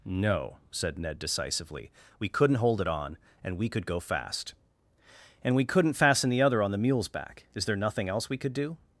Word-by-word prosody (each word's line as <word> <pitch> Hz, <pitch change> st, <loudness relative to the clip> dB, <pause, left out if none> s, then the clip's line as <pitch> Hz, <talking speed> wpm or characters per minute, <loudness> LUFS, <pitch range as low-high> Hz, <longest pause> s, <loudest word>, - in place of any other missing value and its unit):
"No," 95 Hz, +1 st, -1 dB
said -, -, -3 dB
Ned -, -, -7 dB
decisively. -, -, -3 dB, 0.3 s
"We 105 Hz, -, -4 dB
couldn't 140 Hz, +6 st, +4 dB
hold 115 Hz, -3 st, +2 dB
it 95 Hz, -, -2 dB
on, 75 Hz, -2 st, -4 dB, 0.3 s
and 90 Hz, -2 st, -6 dB
we 115 Hz, +4 st, -1 dB
could 110 Hz, 0 st, -4 dB
go 85 Hz, -1 st, -3 dB
fast." 85 Hz, -, -4 dB, 0.9 s
"And 125 Hz, 0 st, +2 dB
we 135 Hz, 0 st, +4 dB
couldn't 160 Hz, +1 st, +4 dB
fasten 140 Hz, -3 st, +6 dB
the 125 Hz, +1 st, +2 dB
other 130 Hz, -6 st, +5 dB
on 100 Hz, -1 st, +1 dB
the 100 Hz, -, -2 dB
mule's 120 Hz, 0 st, +2 dB
back. -, -, -11 dB
Is 105 Hz, -3 st, -2 dB
there 110 Hz, -, 0 dB
nothing 105 Hz, -1 st, -2 dB
else 110 Hz, +4 st, -2 dB
we 135 Hz, -, -3 dB
could 135 Hz, 0 st, -4 dB
do?" 145 Hz, +4 st, -4 dB
110 Hz, 205 wpm, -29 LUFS, 100-135 Hz, 0.9 s, fasten